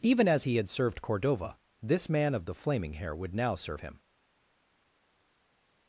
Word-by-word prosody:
Even 240 Hz, -1 st, +6 dB
as 155 Hz, -5 st, +5 dB
he 125 Hz, -3 st, +1 dB
had 110 Hz, -5 st, +1 dB
served 120 Hz, +2 st, 0 dB
Cordova -, -, -1 dB, 0.3 s
this 165 Hz, +10 st, +4 dB
man 150 Hz, -3 st, +2 dB
of 100 Hz, -7 st, -4 dB
the 90 Hz, -, -7 dB
flaming 100 Hz, -, -3 dB
hair 75 Hz, 0 st, -7 dB
would 90 Hz, +2 st, -8 dB
now 120 Hz, +2 st, 0 dB
serve -, -, -5 dB
him. -, -, -14 dB
120 Hz, 165 wpm, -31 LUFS, 95-150 Hz, 0.3 s, Even